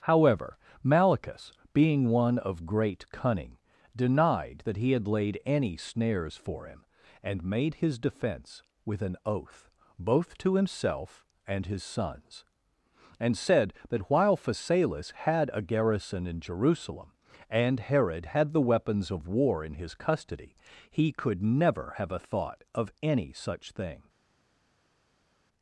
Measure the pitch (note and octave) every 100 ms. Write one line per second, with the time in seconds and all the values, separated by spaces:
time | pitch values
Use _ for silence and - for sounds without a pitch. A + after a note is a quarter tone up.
0 | - E3 D3+ F#2+ - - - - B2+ D#3
1 | F#3+ D3 - - - - _ C#3 D#3+ C#3+
2 | B2 A#2 A#2+ A#2+ G2 F2 E2 G#2+ A2 F2+
3 | - - C3 G2+ B1 - _ _ _ A2
4 | B2 C3+ E3 G#2+ C#2+ C#2+ - G2 B2 B2+
5 | G2+ G#2+ G#2 F#2+ - D3 A#2+ E2 - A#2
6 | A2+ G2+ D#2 - - D#2 E2 - _ _
7 | - - G2+ F#2+ F2+ G#2+ D3+ - E3 A#2+
8 | C3+ - A#2+ D2+ - - _ _ - G2+
9 | G2 F2+ G#2+ G2+ - - _ _ _ -
10 | F2+ C3+ F3 - F#3 F#3+ G3 - G#2+ C#2
11 | - - _ _ - G2 F#2 G2 - -
12 | F2+ D2 _ - _ _ _ _ _ _
13 | - - A#2 A2+ - E3 G2+ - - A#2+
14 | F#2+ D3+ G3+ F#3 - - - F3 D3 D2+
15 | - - - E3 C#3+ G#2 G2 A2 A2 G#2
16 | - F#2+ F2+ E2+ - F2 C3 E3+ - D#2
17 | - _ _ - - A2+ A#2+ C3 G#2+ C#3+
18 | G#2 E2 - D3+ D3+ D#3 B2 A2+ - G#2
19 | F#2 F#2 D#2+ G#2+ C#3 E2+ D#2 D2 E2+ -
20 | - D#3 - D#2+ - _ - - - -
21 | D#3 - B2 F#2 G#2+ C3 E3+ A#2 - -
22 | F#2 F2+ - G#2+ C#2+ - _ - A2 _
23 | D#3 C3+ C#2+ - - E2+ - - F2+ B1+
24 | _ _ _ _ _ _ _ _ _ _
25 | _ _ _ _ _ _